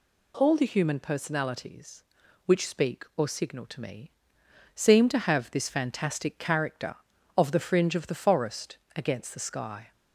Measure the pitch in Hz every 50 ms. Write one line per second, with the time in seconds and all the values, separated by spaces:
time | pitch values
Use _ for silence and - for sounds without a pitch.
0 | _ _ _ _ _ _ - - 269 294 330 302 285 220 - 202 175 156 143 135
1 | - - 151 139 - - 147 143 135 131 123 - - - - - - - - -
2 | _ _ _ _ _ _ _ _ _ - 185 185 - - - - 143 127 123 _
3 | - _ _ - 151 139 - - 170 - - 127 117 - - - 117 98 95 104
4 | 127 - _ _ _ _ _ _ _ _ _ - - _ _ - - - 214 220
5 | 233 247 - 247 - - 156 139 120 - - 139 - - - 139 127 123 - -
6 | 156 147 - - - 151 _ _ - - 165 156 156 - _ _ - 82 - -
7 | _ _ _ _ _ _ _ - 165 139 143 170 - - 185 175 170 170 160 175
8 | 151 - 170 - - 202 190 143 120 104 - - - _ - _ _ _ _ -
9 | 135 - 131 120 - - - 127 - - - 135 123 110 104 104 110 - _ _
10 | _ _